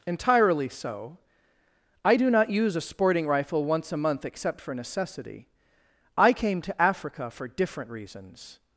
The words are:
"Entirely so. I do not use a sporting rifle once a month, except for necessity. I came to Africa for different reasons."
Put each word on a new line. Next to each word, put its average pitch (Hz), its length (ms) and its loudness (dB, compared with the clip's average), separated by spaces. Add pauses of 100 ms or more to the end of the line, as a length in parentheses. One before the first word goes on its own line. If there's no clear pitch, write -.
"Entirely 175 600 2
so. 117 480 -10 (840)
I 214 140 6
do 254 120 4
not 220 200 4
use 208 260 0
a 165 60 0
sporting 170 460 0
rifle 147 360 0
once 156 280 -2
a 160 60 -4
month, 147 280 -2
except - 340 -6
for - 140 -10
necessity. 120 720 -8 (720)
I 233 160 6
came 196 280 -2
to - 200 -4
Africa 156 480 0
for 127 200 -10
different 131 420 -6
reasons." 101 680 -16 (160)